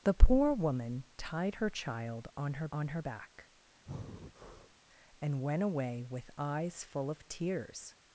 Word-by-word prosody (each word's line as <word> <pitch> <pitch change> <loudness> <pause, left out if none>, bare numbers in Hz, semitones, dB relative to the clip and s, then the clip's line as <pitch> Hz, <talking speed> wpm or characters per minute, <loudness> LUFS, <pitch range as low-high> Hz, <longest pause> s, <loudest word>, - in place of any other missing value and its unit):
The 200 -1 +6
poor 270 +9 +9
woman 130 - +1
tied 180 +5 -1
her 215 - +2
child 115 - -4
on 145 0 -2
her 160 +2 -3
on 150 0 -1
her 165 +2 -2
back, 165 - -8 1.8
and 145 -3 +1
went 145 +7 +2
away 130 -11 0
with 125 -1 -8
eyes 150 +4 -2
full 140 0 -3
of 150 -2 -6
tears. 175 0 -3
145 Hz, 140 wpm, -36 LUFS, 130-175 Hz, 1.8 s, poor